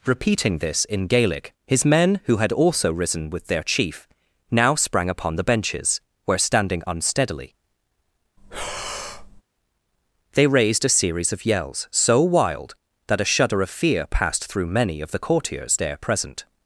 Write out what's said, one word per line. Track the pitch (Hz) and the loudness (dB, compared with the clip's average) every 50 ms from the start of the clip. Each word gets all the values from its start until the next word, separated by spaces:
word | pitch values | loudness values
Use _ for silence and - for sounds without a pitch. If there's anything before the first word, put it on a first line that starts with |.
| _ | _
Repeating | - 127 - - 208 208 - - 110 87 | 0 0 2 2 0 0 2 0 0 0
this | 76 - 80 73 - - | 0 -2 -2 -2 -2 -2
in | - 104 98 95 | -2 -2 -4 0
Gaelic, | 87 123 123 117 98 76 71 - - _ _ _ | 2 2 2 2 2 0 -4 -10 -16 _ _ _
his | - 135 127 - | 0 0 2 4
men, | 147 147 160 175 185 202 190 _ | 4 4 6 4 4 2 0 _
who | - 120 | 0 2
had | 98 110 101 | 2 2 0
also | - - 151 175 160 - - 87 | 2 4 2 2 2 2 0 0
risen | 80 85 87 - - 85 78 78 | 0 0 -2 -2 -2 -4 -4 -6
with | 82 85 _ | -8 -8 _
their | - 90 80 | -2 -2 -2
chief, | 76 - - - 110 80 - - - _ _ _ _ _ _ _ _ _ | -2 -2 -2 0 -2 -2 -4 -12 -20 _ _ _ _ _ _ _ _ _
now | 120 117 117 131 151 | 2 4 4 4 2
sprang | - - - - 98 87 90 | 2 -2 0 0 0 0 0
upon | 90 - - 82 80 | -2 -2 -4 -4 -2
the | 82 87 | -2 0
benches, | - 120 113 95 - - 76 - - - - _ _ _ _ _ | 0 0 0 0 -4 -8 -4 -4 -4 -4 -4 _ _ _ _ _
where | - 95 92 | -2 0 0
standing | - - - 113 101 90 92 85 - | 0 2 2 0 2 0 -4 -4 -4
unsteadily, | 90 85 82 - - - 143 135 - 82 67 64 - _ _ _ _ _ _ _ _ _ _ _ _ _ _ _ _ _ _ - - - - - - - - - - - - - - - - - - - - _ _ _ _ _ _ _ _ _ _ _ _ _ _ _ _ _ _ _ | -6 -6 -4 -4 -2 0 0 0 -2 -4 -10 -12 -16 _ _ _ _ _ _ _ _ _ _ _ _ _ _ _ _ _ _ -20 -14 -10 -8 -8 -8 -8 -10 -10 -10 -10 -10 -12 -14 -14 -16 -18 -20 -20 -20 _ _ _ _ _ _ _ _ _ _ _ _ _ _ _ _ _ _ _
they | 135 147 | 2 4
raised | 143 135 131 110 107 110 - - | 4 6 4 4 4 2 2 2
a | 131 | 2
series | - - - 87 82 85 85 - | 2 2 2 0 -2 -2 -2 -4
of | 107 - - | -4 -2 0
yells | 110 107 92 76 67 - - - _ | 0 0 0 -2 -6 -8 -10 -12 _
so | - - - - 117 127 | -2 0 2 4 4 4
wild | 165 180 175 170 123 87 73 - 71 - - _ _ _ _ _ _ - | 4 4 4 2 2 2 -2 -6 -10 -14 -18 _ _ _ _ _ _ -2
that | 107 95 | 0 0
a | 101 | 0
shudder | - - - 135 113 110 98 | 0 2 2 2 2 2 0
of | 95 - | 0 -2
fear | - - - 165 120 85 76 | -2 -2 0 0 2 0 -2
passed | - - - 101 80 - - - | 0 0 0 0 0 -2 -4 -8
through | - - 104 87 | -4 -4 -4 -2
many | 85 92 117 123 95 80 73 | 0 0 0 0 0 -2 -6
of | 76 - | -8 -6
the | - 95 | -6 -6
courtiers | - - 165 165 - - - - 65 - - | -2 0 0 0 0 -4 -10 -10 -4 -4 -2
there | - 85 73 73 | -2 -2 -4 -6
present. | - - - 110 92 - 71 62 - - _ _ _ _ | -6 -4 -2 -2 -2 -4 -8 -12 -16 -18 _ _ _ _